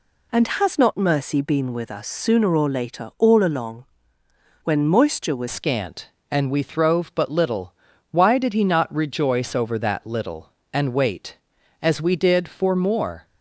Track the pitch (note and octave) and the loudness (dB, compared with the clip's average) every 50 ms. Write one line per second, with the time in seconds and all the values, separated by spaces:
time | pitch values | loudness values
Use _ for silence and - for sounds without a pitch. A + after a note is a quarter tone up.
0 | _ _ _ _ _ _ - A#3 A#3 - - - G4+ F#4 - - C4 A3+ - - | _ _ _ _ _ _ 2 2 2 2 2 0 0 0 4 4 2 2 4 2
1 | G3 F3 D#3+ C#3+ - - - C#3+ C#3+ - D3+ C#3+ C3 B2+ A#2+ A#2+ A#2 - G#2+ G2+ | 0 2 2 0 -2 -2 -2 -2 0 0 0 0 0 -2 -4 -6 -8 -8 -10 -12
2 | G#2 - - - - - A3+ A#3 A3 F#3+ E3 D#3 D3+ C#3+ C3+ C3 B2 B2 - - | -10 -10 -8 -4 0 2 2 2 4 2 2 2 0 0 -2 -4 -6 -8 -10 -12
3 | A#2 A2 _ _ A3+ A3 A3+ A3 G3 E3+ D3+ C3 A#2 A2+ A2+ A#2+ B2+ _ _ _ | -14 -14 _ _ 4 6 6 6 4 2 0 -2 -6 -8 -10 -14 -20 _ _ _
4 | _ _ _ _ _ _ _ _ _ _ _ _ _ - D3+ D3 D3 D3+ E3+ A3 | _ _ _ _ _ _ _ _ _ _ _ _ _ -2 0 2 2 4 4 4
5 | D4 D4 - - - - C#3 A#2+ B2 A#2+ - - - D#3 B2+ A2 F#2+ E2 - - | 4 4 0 -4 -4 -4 -4 -4 -4 -8 -8 -4 -2 -2 -2 -2 -4 -8 -12 -16
6 | - _ _ _ _ _ D3 C#3+ C#3 C3 C3+ C#3+ C#3 - - E3 D#3+ D#3+ E3+ F3 | -18 _ _ _ _ _ -2 -2 0 0 0 -2 -2 -2 0 2 2 2 2 0
7 | E3+ - _ - D3+ B2 C#3+ E3+ E3+ C3 A#2 G2 F#2 F#2 _ _ _ _ _ _ | -2 -4 _ -4 -2 0 0 0 0 0 -2 -4 -6 -8 _ _ _ _ _ _
8 | _ _ - E3 F3+ G#3 B3 C4+ B3+ B3 G3 A3 G#3 F#3+ F3 E3 E3 - C#3+ D3+ | _ _ 2 4 4 4 4 2 0 0 0 2 2 2 2 0 0 0 -2 -4
9 | D#3 D3 - - D3+ C3+ B2 B2 B2 - - B2+ A#2 A2 A#2 G#2+ A2+ G#2+ G2+ - | -4 -2 -2 0 0 2 2 0 -2 -2 -2 -2 -2 -2 -2 -2 0 -2 -2 -2
10 | _ G#2+ A2+ A2+ G#2 F#2+ E2 D#2+ - _ _ _ _ _ - C#3+ D3 C3+ A#2+ C3+ | _ -6 -6 -6 -6 -6 -10 -12 -14 _ _ _ _ _ -4 -2 -2 0 0 0
11 | C#3 A#2 F#2 - - - - _ _ _ _ _ _ _ _ _ - E3 D3+ - | 0 0 -2 -6 -14 -18 -20 _ _ _ _ _ _ _ _ _ -2 -2 -2 0
12 | D#3 F3 F#3 D#3 - F3+ F3+ F3+ F3+ - - _ F#3+ F#3 F#3 F#3 F3+ G3 A3 A3 | 0 -2 0 2 2 2 2 2 0 -4 -8 _ -2 -2 0 0 0 -2 -2 -2
13 | C3 F2+ E2+ E2 _ _ _ _ | -4 -6 -8 -12 _ _ _ _